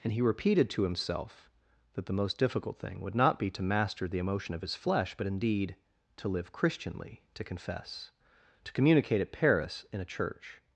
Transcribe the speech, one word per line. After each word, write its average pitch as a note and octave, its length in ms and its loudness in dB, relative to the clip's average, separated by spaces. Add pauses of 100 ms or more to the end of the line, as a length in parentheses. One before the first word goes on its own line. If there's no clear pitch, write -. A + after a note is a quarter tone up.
And A2+ 100 0
he A2+ 80 0
repeated D3 500 4
to G#2+ 120 0
himself - 640 -4 (440)
that F#2+ 120 -6
the - 80 -2
most G2 240 0
difficult A#2+ 400 0
thing - 240 -8
would F#2+ 140 -6
not C3+ 220 4
be G2+ 140 0
to - 100 -8
master G2+ 460 0
the F#2 120 -2
emotion F#2 360 -2
of E2 60 -6
his - 140 -6
flesh, E3 400 -2
but G2 120 -4
indeed G2 480 -2 (420)
to - 100 -6
live F2+ 240 -2
Christianly, - 720 -4 (100)
to - 100 -10
confess, - 680 -10 (520)
to - 80 -12
communicate C3+ 500 6
at F2+ 100 -2
Paris, G2+ 600 2
in G#2 80 -6
a F#2 60 -4
church. - 560 -8 (140)